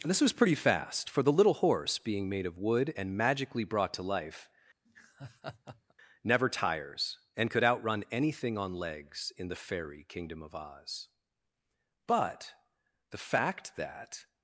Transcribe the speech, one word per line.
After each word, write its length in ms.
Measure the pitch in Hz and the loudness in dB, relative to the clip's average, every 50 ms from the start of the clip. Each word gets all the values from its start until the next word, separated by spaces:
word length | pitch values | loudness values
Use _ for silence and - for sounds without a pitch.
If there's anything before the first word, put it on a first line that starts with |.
| - | 0
This 180 | 156 190 - | 0 4 4
was 120 | 294 240 - | 4 4 6
pretty 220 | - 247 185 156 | 6 6 6 6
fast, 560 | - - 123 101 80 71 - - - - - | 6 6 4 4 4 0 -4 -8 -8 -8 -2
for 100 | - 147 | 0 4
the 100 | 123 143 | 4 6
little 220 | 147 165 208 208 | 6 8 6 6
horse, 460 | 160 - - 170 117 80 71 - - - | 6 6 4 4 4 4 0 -4 -6 -4
being 320 | _ 117 104 101 98 95 | _ -2 -2 -2 -2 -2
made 160 | 98 98 92 | -2 -2 -2
of 120 | 90 85 90 | -4 -4 -2
wood 360 | 98 110 117 120 139 160 - | 0 2 2 2 2 0 -2
and 220 | - 98 95 95 | -4 -4 -4 0
magically 480 | 101 113 127 139 139 135 127 - 120 110 | 2 2 2 2 0 -4 -4 -2 -4 -4
brought 280 | 87 110 104 95 87 - | 0 0 0 0 0 -2
to 80 | - | -6
life, 460 | 92 95 98 92 78 80 - - - _ _ _ _ _ _ _ _ _ _ - - _ _ _ 139 117 - _ - 131 - _ _ - 117 _ _ _ _ - - _ - _ - | -4 -2 -2 -2 -4 -6 -12 -14 -20 _ _ _ _ _ _ _ _ _ _ -20 -20 _ _ _ -16 -16 -16 _ -14 -14 -14 _ _ -20 -20 _ _ _ _ -20 -20 _ -20 _ 0
never 260 | 107 120 123 131 120 | 2 4 4 4 0
tires 720 | - - - 87 80 78 71 71 - - - - - _ _ _ _ | 0 0 0 0 0 -2 -4 -10 -8 -8 -8 -8 -8 _ _ _ _
and 140 | - 113 113 | -2 -2 0
could 120 | - 117 113 | 2 4 4
outrun 420 | 120 123 110 - 110 107 104 98 _ | 4 2 2 0 -2 -2 -2 -4 _
anything 460 | 113 120 143 156 147 - - 120 110 | -2 0 0 0 -2 -2 -4 -4 -2
on 180 | 104 98 95 90 | -2 -4 -4 -4
legs 580 | 90 87 85 78 76 73 69 - - - - - | -4 -4 -6 -6 -8 -12 -14 -12 -10 -10 -10 -8
in 120 | - 92 90 | -8 -8 -8
the 80 | 85 | -8
fairy 480 | - - - 98 90 82 73 73 76 76 | -8 -6 -6 -4 -4 -4 -8 -10 -14 -16
Kingdom 360 | - - 90 85 80 82 80 | -12 -10 -10 -8 -8 -10 -12
of 140 | 78 78 82 | -12 -12 -12
Oz. 540 | 80 76 73 71 71 73 - - - - _ _ _ _ _ _ _ _ _ _ _ _ _ _ _ _ _ _ _ _ | -12 -12 -12 -16 -16 -14 -14 -12 -12 -14 _ _ _ _ _ _ _ _ _ _ _ _ _ _ _ _ _ _ _ _
But 480 | - 233 220 123 85 - - - - - _ _ _ _ _ _ _ _ _ _ _ | 0 2 2 2 0 -2 -8 -14 -18 -18 _ _ _ _ _ _ _ _ _ _ _
the 60 | - | -14
fact 580 | - - - - 127 123 170 190 - - - _ | -14 -4 0 0 2 2 0 -2 -6 -12 -12 _
that 500 | - 73 69 - - - _ - - - _ _ _ | -8 -8 -8 -8 -14 -14 _ -16 -18 -18 _ _ _